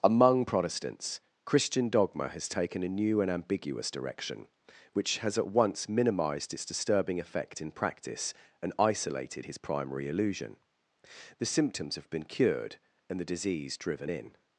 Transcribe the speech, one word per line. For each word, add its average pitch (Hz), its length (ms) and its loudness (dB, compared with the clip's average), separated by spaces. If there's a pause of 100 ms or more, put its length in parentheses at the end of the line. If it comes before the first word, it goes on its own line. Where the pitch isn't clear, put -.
Among 127 420 8
Protestants - 760 -2 (240)
Christian 131 420 2
dogma 92 420 2
has 80 200 -8
taken 90 320 -2
a 90 80 -2
new 104 320 2
and 95 80 2
ambiguous 85 640 -2
direction, 64 560 -8 (460)
which - 260 -2
has 110 180 -2
at 110 120 0
once 107 380 2
minimised 95 680 2
its - 100 -10
disturbing 95 540 0
effect - 420 -6
in 78 80 -6
practice - 640 -6 (300)
and 90 160 -4
isolated 71 680 0
his 69 140 -10
primary 69 520 -4
illusion. 82 500 -2 (800)
The 117 80 -2
symptoms 110 480 0
have - 160 -12
been 78 140 -4
cured 67 520 2 (320)
and 92 100 -4
the 90 60 -2
disease 85 540 -4
driven 73 320 -4
in. 78 260 -6 (240)